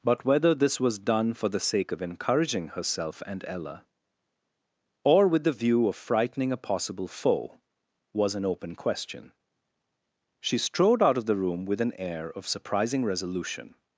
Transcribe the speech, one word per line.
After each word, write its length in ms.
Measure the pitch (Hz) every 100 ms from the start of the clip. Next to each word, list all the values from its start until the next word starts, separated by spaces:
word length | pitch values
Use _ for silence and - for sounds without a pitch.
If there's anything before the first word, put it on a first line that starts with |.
But 220 | 120 123
whether 300 | 127 147 165
this 240 | 151 139 -
was 180 | 127 104
done 360 | 104 110 113
for 140 | 113 107
the 120 | 98
sake 320 | - 107 92
of 100 | 82
encouraging 680 | 87 87 - 135 160 113 82
herself 520 | - 87 - 80 - -
and 180 | 98 -
Ella, 380 | 90 76 - _ _ _ _ _ _ _ _ _ _ _ _
or 240 | 143 175 196
with 160 | 160
the 80 | 156
view 340 | 117 117 117 110
of 80 |
frightening 560 | 95 - 110 123 139 131
a 60 | 127
possible 500 | - 95 - 98 92
foe, 520 | - 139 85 - - _ _ _ _ _
was 220 | 104 101
an 100 | 101
open 300 | 98 87 85
question. 580 | 85 123 101 - 67 - _ _ _ _ _ _ _ _ _ _ _
She 180 | - 120
strode 440 | - - 190 233
out 140 | 180 127
of 100 | 110
the 100 | 101
room 280 | 92 87
with 160 | 95 101
an 120 | 117 -
air 340 | 92 82 82
of 180 | 98 -
surprising 560 | 101 - 101 117 135
resolution. 720 | 117 92 90 90 82 - 57 _ _